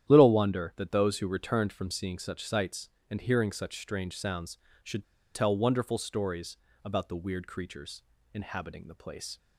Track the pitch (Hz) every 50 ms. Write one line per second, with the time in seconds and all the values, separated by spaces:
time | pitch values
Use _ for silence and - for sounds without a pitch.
0 | _ - 143 151 143 120 110 107 104 101 92 95 85 82 _ - 101 85 - 101
1 | 101 104 98 - 104 90 92 92 - - 120 113 107 98 - - 95 90 - -
2 | - 95 90 - - - 90 - - - - 107 98 90 - - - _ _ _
3 | _ _ 107 101 - 123 127 120 110 101 - - - - - - - - 107 98
4 | 92 90 - - - 101 90 87 85 - - _ _ _ - _ _ - - 104
5 | - _ _ _ _ _ _ - 113 104 101 98 110 123 127 123 117 - 120 110
6 | - - - 110 101 95 87 85 85 - - _ _ _ _ _ _ 104 98 95
7 | 92 _ 90 87 85 98 92 90 90 - - - 90 87 - - 73 - - -
8 | _ _ _ _ _ _ - 107 98 - - 95 82 80 82 82 82 80 80 _
9 | - - 73 - - - - _ _ _ _